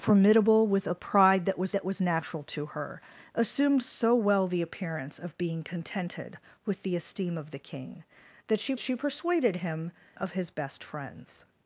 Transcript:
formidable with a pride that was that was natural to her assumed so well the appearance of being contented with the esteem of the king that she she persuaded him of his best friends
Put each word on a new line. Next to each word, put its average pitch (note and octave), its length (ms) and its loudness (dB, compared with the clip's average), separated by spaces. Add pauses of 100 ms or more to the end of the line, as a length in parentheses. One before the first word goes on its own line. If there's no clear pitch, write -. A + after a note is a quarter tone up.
formidable G#3+ 640 6
with G3 220 0
a E3+ 80 -2
pride F#3+ 500 4
that F#3 140 0
was F#3+ 160 0
that G3 140 0
was F#3+ 160 -2
natural E3 420 0
to D3 240 -8
her D3 340 -8 (360)
assumed C#4 440 2
so A#3 320 0
well G3+ 360 4
the F3 120 0
appearance D#3+ 600 -6
of F3 160 -10
being E3 260 -2
contented - 760 -6 (280)
with G3 180 -4
the F3+ 140 -2
esteem E3+ 420 -4
of D3+ 140 -10
the D3 80 -10
king - 420 -12 (460)
that G#3+ 100 2
she - 200 -2
she - 160 -2
persuaded C#4 600 0
him E3 360 -4 (240)
of - 180 -6
his F3+ 180 -4
best - 320 -6
friends - 640 -12 (200)